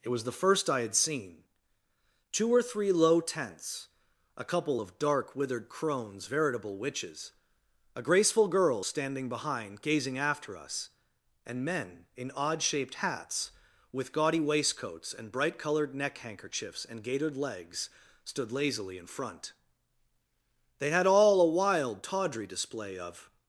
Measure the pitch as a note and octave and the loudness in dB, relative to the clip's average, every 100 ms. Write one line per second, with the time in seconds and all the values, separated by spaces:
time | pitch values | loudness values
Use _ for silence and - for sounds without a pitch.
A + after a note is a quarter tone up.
0 | A#2 A#2+ A2+ - F#3+ G3 - C3+ A2+ G#2 | 0 -2 -2 2 4 4 4 0 2 2
1 | D#3+ C#3+ F#2+ E2 _ _ _ _ _ _ | 0 -2 -8 -18 _ _ _ _ _ _
2 | _ _ _ - A3+ A#3+ A#3+ G#3 G3+ F3 | _ _ _ -2 4 4 4 0 2 6
3 | D#3+ E3 E3 E3 A#2 E2 - - - _ | 8 8 4 -6 -6 -8 -10 -10 -12 _
4 | _ _ _ - - F3 D3+ B2 G2 _ | _ _ _ -12 -2 -2 0 -2 -2 _
5 | D3 C#3+ - C3 C3+ B2 - - D#3+ C3+ | 2 2 0 -6 -2 -4 -6 -4 -2 -2
6 | A2 G2 - C#3+ D3+ A#2+ G#2 G2 C3 - | -6 -12 -6 0 0 0 -6 -6 -6 -6
7 | F2 D#2 - _ _ _ _ _ _ - | -10 -12 -18 _ _ _ _ _ _ -8
8 | B2 F3+ G#3 A3+ G#3 F#3+ F3 A2+ F#2+ D3+ | 2 4 6 4 4 6 4 2 -2 -4
9 | C3+ C3+ C3 A#2+ D3+ B2+ G#2 G2+ D3+ D3+ | -4 -4 -4 -4 -4 -4 -6 -6 0 0
10 | C3 C3 D3 C#3+ - F2+ C#2+ - - _ | 0 -2 0 -2 -6 -14 -10 -10 -10 _
11 | _ _ _ _ - B2 C#3+ F3+ F#2 F2 | _ _ _ _ -10 -6 -4 -4 -6 -14
12 | E2+ - B2+ C3+ D3 D#3+ - D3 B2+ - | _ -12 -10 -4 -2 0 0 0 -4 -4
13 | F#3+ A2+ - - - _ _ _ _ C3 | -4 -4 -6 -8 -8 _ _ _ _ -6
14 | C3+ D#3 D#3 E3 D3 D3+ - - A2 E2 | -4 2 2 2 2 2 0 -2 -10 -10
15 | - - A2+ B2+ D3+ D#3+ D3+ D3+ D3 C3+ | -12 -12 -8 0 0 0 -2 0 0 -2
16 | C#3+ - A#2+ G#2 G2 - G#2 - - A2+ | -4 -6 -14 -14 -10 -8 -8 -12 -12 -10
17 | A2 C3+ D#3 C3+ C#3 F#2+ E2+ - - - | -4 -2 -2 -4 -6 -6 -10 -10 -10 -12
18 | - _ - - A2+ C3 D3 G#2+ F#2+ F#2 | -20 _ -10 -6 -4 -2 -2 -2 -6 -10
19 | E2+ - B2 F2 - _ _ _ _ _ | -12 -8 -8 -10 -16 _ _ _ _ _
20 | _ _ _ _ _ _ _ _ C#3+ E3+ | _ _ _ _ _ _ _ _ 0 4
21 | F#3 G3 G#3+ F#3+ E3+ E3 G3 F3 C3 G2+ | 6 8 8 8 6 6 2 2 0 -4
22 | - F#3+ F#3 A2+ G2 F2+ - A2+ G2+ F#2 | -4 -2 -2 -4 -8 -8 -8 -8 -8 -8
23 | F2 F2 - _ | -10 -12 -20 _